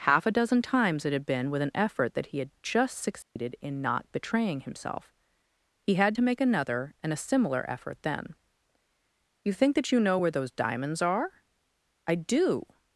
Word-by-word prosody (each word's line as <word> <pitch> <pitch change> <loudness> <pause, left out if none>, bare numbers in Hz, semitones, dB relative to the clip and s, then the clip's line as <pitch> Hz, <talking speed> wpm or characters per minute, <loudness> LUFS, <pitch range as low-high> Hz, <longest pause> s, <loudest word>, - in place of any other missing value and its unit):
Half 145 +3 +6
a 225 - +4
dozen 235 +2 +3
times 205 - +2
it 145 - 0
had 140 +1 -2
been 135 -1 0
with 145 0 -1
an 145 - 0
effort 210 +2 +1
that - - -3
he 145 - -6
had 135 -1 -5
just 250 +3 +1
succeeded 120 - -6
in 140 -1 -6
not 130 - -1
betraying 215 - -1
himself; - - -9 0.7
he 200 - +4
had 200 +3 +4
to 240 - -1
make 245 0 +3
another 140 - +1
and 155 0 -2
a - - -2
similar 265 - +1
effort - - -8
then. - - -4 1.1
"You 205 - 0
think 270 +8 +4
that 305 -4 +1
you 250 - +6
know 190 -4 +4
where 175 -2 +3
those 135 -4 -3
diamonds 130 +7 -2
are?" 190 - 0 0.6
"I 165 - +3
do!" 255 - +1
175 Hz, 185 wpm, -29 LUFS, 140-235 Hz, 1.1 s, Half